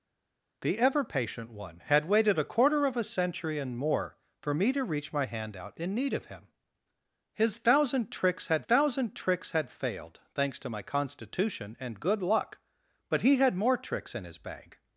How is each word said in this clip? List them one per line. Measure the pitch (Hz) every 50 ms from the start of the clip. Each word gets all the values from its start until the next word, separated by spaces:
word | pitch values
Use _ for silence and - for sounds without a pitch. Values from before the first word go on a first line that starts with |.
| _ _ _ _ _ _ _ _ _ _ _ _
The | - 139 190
ever | 220 240 269 262 - 127
patient | - - 139 120 110 - - 113 123
one | 113 101 101 85 82 87 -
had | - 147 151 151
waited | 165 202 220 214 214 190
a | 160 147
quarter | - - - 247 285 302 294 285
of | 269 233
a | 247 214
century | - - - 180 180 - - - 160 151 147
and | 139 127 120
more | 117 139 156 147 107 90 85 - _ _ _ _ _
for | - 151 143
me | 156 185 247 262
to | 277 262
reach | 202 156 147 147 - -
my | 147 135
hand | 107 117 110 110 110 98
out | 92 90 101 - -
in | 165 185 196
need | 226 277 277 220
of | - -
him. | - 98 90 95 _ _ _ _ _ _ _ _ _ _ _ _ _ _ _ _ _ _
His | - 220 233 -
thousand | - _ 233 269 302 294 254 - 262 214 -
tricks | - - - 185 180 - -
had | - 165 151
thousand | 120 - 226 277 302 294 233 277 254 202 -
tricks | - - - 180 175 - -
had | - 160 147 -
failed, | - - - 123 101 87 78 82 _ - _ _ _
thanks | - 139 139 127 -
to | - 123
my | 113 104 101
constitution | - - 143 143 131 - - 113 104 - - 208 220 - - 107 101 113 _
and | 131 123 110 -
good | - 170 214 208
luck, | 190 175 214 208 - - - _ _ _ _ _ _ _ _ _ _ _
but | 160 147
he | 165 262 285
had | 240 269 262 190
more | 180 208 247 254
tricks | 247 - - 123 104 - - -
in | 110 92
his | 87 82
bag. | - - 92 82 - - 85 - _ _ _ _